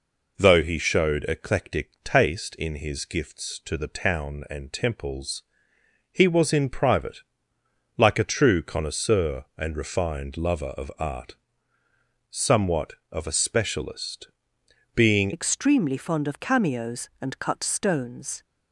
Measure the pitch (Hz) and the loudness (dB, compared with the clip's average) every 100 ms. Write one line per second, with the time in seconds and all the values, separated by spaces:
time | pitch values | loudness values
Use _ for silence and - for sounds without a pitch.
0 | _ _ _ - 95 87 80 80 - 95 | _ _ _ 4 8 8 4 -2 0 2
1 | 78 76 76 80 - 98 - 80 - _ | 2 0 -4 -6 -2 -2 -2 -6 -6 _
2 | - 139 85 80 - - 80 73 76 71 | 2 4 4 0 -10 -6 -6 -4 -6 -6
3 | - 85 - - - - - 82 76 - | -4 -4 -4 -10 -12 -12 -6 -6 -6 -2
4 | 101 82 71 73 69 73 67 - 120 - | 0 0 -4 -8 -10 -10 -10 -4 -4 -4
5 | 71 67 65 - _ _ _ _ _ _ | -8 -8 -8 -12 _ _ _ _ _ _
6 | _ - 180 170 160 151 135 - 135 92 | _ 4 6 6 4 2 0 0 2 2
7 | - - _ _ _ _ _ _ _ - | 0 -12 _ _ _ _ _ _ _ 4
8 | 110 - 104 - 139 90 - 82 78 - | 4 4 -4 4 4 4 0 -6 -6 -6
9 | - 104 80 67 - - 80 76 71 - | 0 2 2 -4 -12 -8 -6 -6 -4 -2
10 | 85 73 69 73 85 82 69 - 69 - | -2 -4 -8 -4 -2 -2 -4 -8 -10 -6
11 | 78 64 - - _ _ _ _ _ _ | -6 -6 -12 -20 _ _ _ _ _ _
12 | _ _ _ - - 117 95 80 - - | _ _ _ -6 2 2 4 0 -4 -14
13 | _ 85 85 - - 113 104 - - - | _ -8 -4 -2 0 0 -2 -6 -8 -10
14 | - - - _ _ _ _ _ _ - | -14 -14 -20 _ _ _ _ _ _ 4
15 | 113 104 98 - - - 269 285 151 135 | 6 6 2 -2 -4 -2 2 2 2 -2
16 | - 160 147 - - 262 185 123 117 120 | -2 -2 -2 -6 0 2 2 -2 -6 -8
17 | - _ 131 - - - - - 208 156 | -12 _ -10 -6 -4 -4 -4 -2 0 0
18 | 120 123 131 - _ _ _ | -2 -10 -12 -12 _ _ _